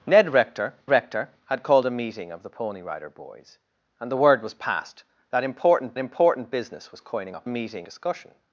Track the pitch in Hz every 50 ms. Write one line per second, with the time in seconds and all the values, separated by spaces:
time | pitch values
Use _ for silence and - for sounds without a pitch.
0 | _ - 175 208 202 165 135 131 113 - _ - 104 127 _ _ _ - 139 123
1 | - - - 110 117 - _ _ _ _ 135 131 131 - 143 135 123 127 123 120
2 | 120 113 107 110 90 85 85 85 101 101 _ - 117 107 101 95 87 87 78 76
3 | 76 73 73 - 73 65 52 60 65 _ _ _ _ _ _ _ _ _ _ _
4 | 117 123 135 131 143 147 139 113 110 104 - _ - 127 101 82 - - - -
5 | _ _ _ _ _ _ - 123 127 135 131 - - 175 175 - 131 117 113 135
6 | 131 120 - - 170 170 - 131 117 104 - 123 110 - - - - - - -
7 | _ - - 110 95 95 92 80 _ 123 123 120 113 107 110 95 85 82 - -
8 | - 175 170 - - - _ _ _ _